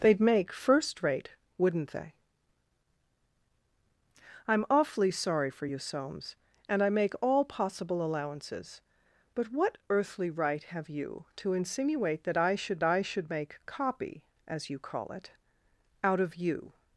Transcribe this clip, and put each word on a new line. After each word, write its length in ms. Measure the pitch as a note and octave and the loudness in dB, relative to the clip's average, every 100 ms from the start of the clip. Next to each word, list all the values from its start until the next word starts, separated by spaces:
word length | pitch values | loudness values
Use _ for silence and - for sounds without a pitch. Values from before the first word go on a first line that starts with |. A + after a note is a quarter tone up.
'They'd 180 | A3 G3+ | 6 6
make 320 | A3 A3+ F3+ | 6 4 2
first 520 | - - C#4 - - | -4 4 4 4 -2
rate," 260 | D#3 C3+ - - _ - | -2 -2 -6 -20 _ 0
"wouldn't 360 | F3+ E3 C#3+ | 2 2 -4
they?' 220 | D#3 D#3 _ _ _ _ _ _ _ _ _ _ _ _ _ _ _ _ _ _ _ _ _ - - - | -8 -12 _ _ _ _ _ _ _ _ _ _ _ _ _ _ _ _ _ _ _ _ _ -20 -12 0
'I'm 180 | A3 G#3+ | 0 4
awfully 420 | C#4+ D4+ - G3 | 2 2 2 0
sorry 380 | F3+ F#3+ D#3+ C#3 | 2 -2 0 0
for 140 | - | -4
you, 140 | C#3+ C#3 | -6 -6
Soames, 580 | - D3 C3+ D#3 - - _ _ - | -6 -6 -6 -10 -14 -18 _ _ -2
and 120 | G3+ | 2
I 80 | G3+ | 4
make 240 | G#3 G3+ - | 4 2 2
all 220 | B3+ C4+ | 2 4
possible 600 | C#4+ - G3 - F3+ F3 | 2 -2 -2 -2 -4 -2
allowances; 800 | D#3+ D#3 D3 D3 - F2+ - - _ _ _ _ _ | 0 -2 -2 -8 -8 -10 -10 -18 _ _ _ _ _
but 160 | - A3+ | -4 -2
what 260 | C4 G4 - _ | 0 0 0 _
earthly 400 | G3+ G3 - F3 | 0 0 -4 -4
right 340 | D#3+ D3+ D3+ | 0 0 0
have 240 | - F3 D3+ | -4 -8 -6
you 380 | D3 - - - | -6 -6 -8 -14
to 160 | - G3 | -6 -2
insinuate 720 | F#3 F3+ - C#4 D#4 F#3 D#3 | 0 0 0 0 2 0 0
that 140 | - E3+ | 0 2
I 180 | F3 | 2
should 280 | G3+ - F3 | 2 -2 0
I 180 | E3 F#3 | 2 2
should 280 | G3+ G3+ D#3+ | 0 -4 -4
make 300 | D#3+ D3+ - - | -6 -6 -12 -14
"copy," 580 | - C4+ - - - _ _ - | -4 -4 -2 -8 -10 _ _ -10
as 240 | D#3 - | -10 -6
you 80 | C3+ | -10
call 340 | - C3+ G#2 | -6 -8 -8
it, 200 | - - _ _ _ _ _ _ _ | -12 -16 _ _ _ _ _ _ _
out 160 | G3 F#3 | 0 2
of 160 | F3+ F3 | 0 -2
you? 380 | F3 D3 - _ _ | -2 -2 -8 _ _